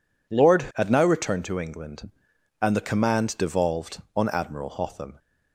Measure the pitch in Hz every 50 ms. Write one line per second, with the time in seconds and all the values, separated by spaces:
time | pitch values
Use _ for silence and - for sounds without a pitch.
0 | _ _ _ _ _ _ 113 117 139 165 180 180 139 - - - 107 98 120 139
1 | 165 175 165 - - - 101 90 85 - 95 90 85 80 78 80 78 76 73 -
2 | - - _ _ _ _ _ _ _ _ _ _ 107 107 104 104 - - 110 107
3 | 110 113 113 110 113 107 - - 95 85 - 92 87 85 82 82 82 - - -
4 | - _ _ 104 110 110 - 87 82 80 78 73 69 71 - - 90 - - -
5 | 73 67 69 - _ _ _ _ _ _